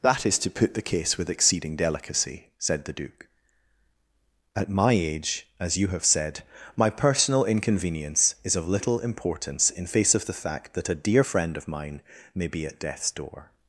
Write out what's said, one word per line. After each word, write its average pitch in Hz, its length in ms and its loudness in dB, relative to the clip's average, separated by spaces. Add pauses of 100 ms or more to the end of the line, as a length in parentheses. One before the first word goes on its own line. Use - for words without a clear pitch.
"That - 240 2
is 104 140 4
to - 100 -2
put - 240 2
the 110 80 -2
case - 360 -2
with 82 120 -4
exceeding 80 460 0
delicacy," 76 800 -2
said 76 280 -2
the 76 80 -10
Duke. - 340 -12 (1300)
"At 101 140 -2
my 98 240 4
age, 80 540 -2 (120)
as 87 180 -2
you 98 100 2
have 90 180 -4
said, 78 380 0 (320)
my 110 140 4
personal 135 560 2
inconvenience 90 880 0 (100)
is 92 120 0
of 82 120 -2
little 101 320 0
importance 85 680 -2
in 90 160 -6
face 107 300 4
of 107 100 0
the - 160 -8
fact - 320 -8
that - 160 -4
a 90 60 0
dear 107 280 4
friend 82 360 0
of - 100 -10
mine 73 340 -8 (320)
may 87 140 -2
be 78 180 -4
at 69 140 -10
death's - 320 -6
door. - 400 -14 (160)